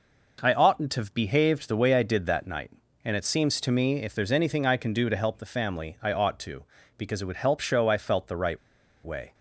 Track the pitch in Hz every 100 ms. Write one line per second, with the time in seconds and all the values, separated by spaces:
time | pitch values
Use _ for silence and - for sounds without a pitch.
0 | _ _ _ - 123 120 175 - 143 131
1 | 104 - 107 143 156 147 - 110 127 127
2 | 110 110 87 80 - 78 62 - _ _
3 | 120 104 - 160 151 - - 123 131 143
4 | 110 - 98 143 165 151 135 127 117 107
5 | 120 101 110 110 104 127 107 87 80 -
6 | 110 92 101 - - 67 - - - -
7 | 104 101 95 90 131 151 - 123 113 107
8 | - 95 - 87 90 80 _ _ _ _
9 | 82 71 62 _